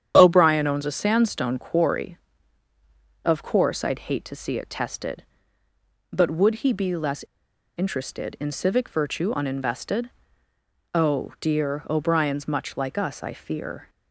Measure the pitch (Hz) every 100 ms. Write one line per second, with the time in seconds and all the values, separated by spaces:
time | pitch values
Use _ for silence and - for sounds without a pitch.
0 | _ - 180 180 160 156 147 143 143 -
1 | 208 226 226 - 123 127 - 170 165 -
2 | - 170 _ _ _ _ _ _ _ _
3 | _ _ - 160 - 202 151 - - 131
4 | - 139 - 143 - 123 - - 127 -
5 | 82 - _ _ _ _ _ _ _ _
6 | _ 165 180 160 208 220 277 196 185 170
7 | 151 147 - _ _ _ _ - 190 131
8 | - - - - 147 - 180 226 247 160
9 | 147 - 185 180 143 135 127 120 - 151
10 | - _ _ _ _ _ _ _ _ 165
11 | 156 143 - - 156 151 143 147 - 156
12 | 156 165 147 143 147 143 - - 135 202
13 | 165 - - - - 156 - 143 - _
14 | _